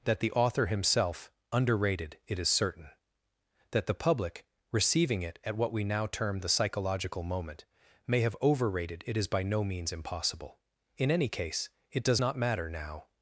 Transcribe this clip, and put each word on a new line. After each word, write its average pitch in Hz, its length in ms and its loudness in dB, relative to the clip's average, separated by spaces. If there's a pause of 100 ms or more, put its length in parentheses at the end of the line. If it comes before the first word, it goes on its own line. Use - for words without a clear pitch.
That 110 160 2
the 110 120 0
author 120 340 2
himself 98 640 0 (200)
underrated 101 640 2 (100)
it 95 120 -2
is 85 100 0
certain. 82 400 0 (800)
That - 160 0
the 107 80 0
public, 110 520 0 (260)
receiving 120 500 2
it 85 220 -8
at 110 120 -4
what 113 160 0
we 107 120 0
now 104 240 0
term 104 320 -2
the 90 100 -4
psychological 95 720 0
moment, 85 440 -6 (420)
may 123 140 2
have 113 200 0
overrated 95 640 0
it 110 120 -2
is 104 100 0
by 95 160 0
no 104 200 0
means 90 300 -2
impossible. 80 640 -6 (400)
In 135 140 2
any 160 180 2
case, - 400 -4 (220)
it 127 120 -2
does 123 180 4
not 123 200 0
matter 110 320 0
now. 78 380 -8 (140)